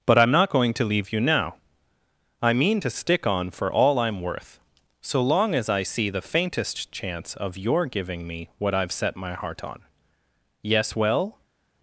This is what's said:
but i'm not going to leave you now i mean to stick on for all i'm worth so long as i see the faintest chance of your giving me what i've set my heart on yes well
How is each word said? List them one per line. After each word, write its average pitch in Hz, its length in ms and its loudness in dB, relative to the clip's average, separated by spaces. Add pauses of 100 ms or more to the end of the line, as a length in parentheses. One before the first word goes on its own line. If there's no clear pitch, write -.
but 113 120 8
i'm 117 140 8
not 180 180 4
going 123 260 2
to 120 100 0
leave 104 280 -2
you 110 60 0
now 120 360 0 (840)
i 117 120 4
mean 185 280 2
to 131 100 -2
stick - 380 -2
on 92 240 0
for - 180 -4
all 131 300 4
i'm 110 220 -2
worth - 400 -8 (400)
so 127 220 0
long 175 320 2
as 113 140 -2
i 98 120 2
see 104 300 -2
the 95 100 -2
faintest - 720 -4
chance 87 420 -8
of 98 220 -6
your 123 300 0
giving 90 400 -6
me 85 320 -10
what 101 160 0
i've 95 180 0
set 95 240 -2
my 92 160 -8
heart 87 320 -8
on - 160 -12 (800)
yes 107 320 0
well 123 440 0 (440)